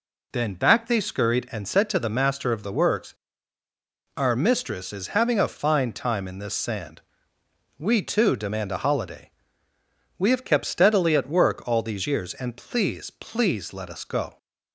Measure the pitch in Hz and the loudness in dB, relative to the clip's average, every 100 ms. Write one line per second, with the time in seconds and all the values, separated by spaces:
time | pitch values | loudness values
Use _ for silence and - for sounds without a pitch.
0 | _ _ _ 127 113 92 135 226 - 233 | _ _ _ -2 -2 2 4 4 2 -2
1 | - - 117 123 123 113 101 190 214 175 | 0 0 2 2 -2 -8 0 0 2 -2
2 | 117 113 139 131 131 110 101 110 170 101 | 0 0 0 0 -2 -2 -2 0 2 0
3 | - - _ _ _ _ _ _ _ _ | -6 -20 _ _ _ _ _ _ _ _
4 | _ - 135 117 180 247 - 95 - 101 | _ -2 0 2 2 0 -2 -6 -6 -8
5 | 95 208 233 226 139 - 151 151 123 - | -2 0 0 2 0 0 0 2 0 -2
6 | 127 107 95 95 101 - - 107 76 80 | -2 -2 -4 -8 -6 -6 -4 -4 -6 -14
7 | _ _ _ _ _ _ _ _ 160 233 | _ _ _ _ _ _ _ _ 0 0
8 | 139 - 226 120 101 107 98 92 139 143 | 0 2 2 2 -2 -2 -2 -2 0 0
9 | 87 76 - _ _ _ _ _ _ _ | -2 -10 -16 _ _ _ _ _ _ _
10 | _ _ 196 254 - 143 - - 190 214 | _ _ 0 0 2 2 2 4 4 6
11 | 170 151 131 170 147 - - 117 107 101 | 4 2 2 4 4 2 0 0 0 -4
12 | 117 131 90 - 127 117 - 247 170 90 | -2 -2 -2 -6 -8 -8 -6 -2 -2 -2
13 | - _ - 220 220 107 - 95 92 85 | -10 _ -8 -2 0 0 -6 -10 -10 -10
14 | - 123 76 - _ _ _ | -4 -4 -4 -10 _ _ _